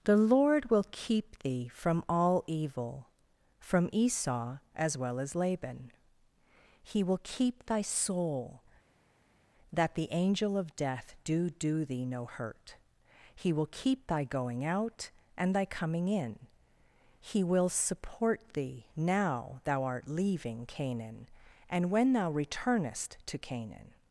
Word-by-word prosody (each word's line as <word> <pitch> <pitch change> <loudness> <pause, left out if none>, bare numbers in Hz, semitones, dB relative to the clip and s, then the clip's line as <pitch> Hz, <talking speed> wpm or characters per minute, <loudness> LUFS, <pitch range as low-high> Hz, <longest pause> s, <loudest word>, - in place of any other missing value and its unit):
The 210 -1 +8
Lord 260 +4 +6
will 210 -3 +6
keep 220 0 -2
thee 125 -3 -3
from 170 +5 0
all 175 +1 +4
evil, 140 -5 -5 0.5
from 180 -2 +3
Esau 140 - +1 0.2
as 160 -2 +1
well 125 -1 -3
as 140 +4 -4
Laban; 175 -9 -2 0.9
He 210 -2 0
will 185 0 +1
keep 250 +5 -1
thy 220 -2 +1
soul, 170 - 0 1.1
that 165 -2 +2
the 160 -3 -2
Angel 200 +4 +2
of 170 -6 -4
Death 130 -6 -4
do 165 +2 +1
do 155 -1 -1
thee 130 -3 -4
no 125 -1 -5
hurt; 115 -2 -10 0.6
He 180 -3 0
will 155 -1 0
keep 265 - -1
thy 155 -4 0
going 125 -1 -3
out 200 +8 -2 0.3
and 180 +2 +2
thy 195 -1 +3
coming 170 0 -2
in, 135 - -1 0.8
He 205 -4 0
will 180 0 +4
support 210 +6 +1
thee 130 -5 -5
now 165 - 0
thou 140 -3 +1
art 125 -1 -4
leaving 150 - -2
Canaan, 120 -3 -7 0.4
and 180 0 +1
when 240 +5 +6
thou 195 -8 +2
returnest 155 +8 -1
to - - -5
Canaan." 115 -6 -10
165 Hz, 135 wpm, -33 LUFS, 130-200 Hz, 1.1 s, The